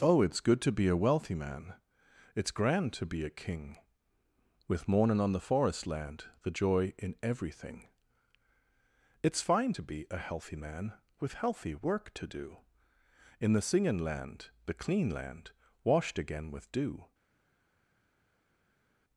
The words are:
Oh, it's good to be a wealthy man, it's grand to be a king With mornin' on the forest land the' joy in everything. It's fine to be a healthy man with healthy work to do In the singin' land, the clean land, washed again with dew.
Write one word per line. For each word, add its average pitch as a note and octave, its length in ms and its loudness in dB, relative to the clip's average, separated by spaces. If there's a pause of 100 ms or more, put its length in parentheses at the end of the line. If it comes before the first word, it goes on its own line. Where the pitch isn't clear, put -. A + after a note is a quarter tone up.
Oh, D#3 200 8
it's E2+ 160 2
good A#2+ 220 4
to C#3 100 2
be G2 160 2
a F2 100 4
wealthy B2 380 2
man, D2 400 -8 (600)
it's G#2+ 140 -2
grand C#3 440 2
to - 120 -4
be E2 180 -4
a D2+ 60 -4
king D2+ 480 -8 (880)
With F2+ 200 0
mornin' G#2+ 340 6
on G2+ 100 4
the F#2 80 0
forest C3 460 0
land D#2 400 -6 (160)
the' - 80 -4
joy F#2+ 480 2
in F#2 240 -6
everything. - 680 -6 (1300)
It's - 220 0
fine G#3+ 320 2
to F2+ 100 -4
be D#2 260 -6
a F#2 80 -4
healthy E2+ 380 -6
man D#2 380 -8 (260)
with C#3+ 140 -4
healthy G#3+ 420 -4
work F#3+ 380 -4
to - 140 -8
do D2 320 -10 (840)
In G#2+ 100 2
the G#2+ 100 6
singin' F3 380 2
land, D2 520 -6 (160)
the - 60 -4
clean F3 360 0
land, C2+ 420 -8 (320)
washed D3+ 340 2
again D2+ 360 -6
with C#2 180 -12
dew. B2+ 380 -4 (2000)